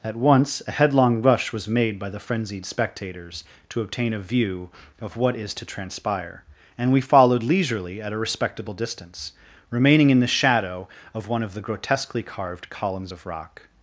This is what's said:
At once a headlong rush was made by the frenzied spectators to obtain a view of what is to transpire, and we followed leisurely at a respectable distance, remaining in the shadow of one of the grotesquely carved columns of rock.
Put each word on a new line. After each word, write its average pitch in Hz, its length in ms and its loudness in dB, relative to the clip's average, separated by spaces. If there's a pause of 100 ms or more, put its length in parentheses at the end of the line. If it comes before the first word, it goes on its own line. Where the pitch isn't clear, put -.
At 113 120 -6
once 135 520 4
a - 40 -8
headlong 131 500 4
rush 123 320 2
was 107 140 -8
made 110 320 0
by 101 100 -6
the 101 100 -10
frenzied 104 460 -6
spectators 90 800 -6 (260)
to 120 120 -4
obtain 113 320 -4
a 107 60 -6
view 95 500 -2 (300)
of 107 160 -12
what 123 200 0
is 110 200 -10
to - 100 -12
transpire, 92 760 -8 (320)
and 123 160 0
we 135 100 4
followed 123 420 6
leisurely 113 580 -2
at 107 100 -8
a 107 60 -6
respectable 110 560 -4
distance, 92 580 -10 (380)
remaining 139 400 6
in 131 100 6
the 123 80 4
shadow 98 600 0 (260)
of 107 140 -8
one 113 160 -2
of 98 100 -8
the 104 80 -8
grotesquely 113 640 -4
carved 90 460 -10
columns 95 440 -6
of 90 140 -16
rock. 80 380 -12 (200)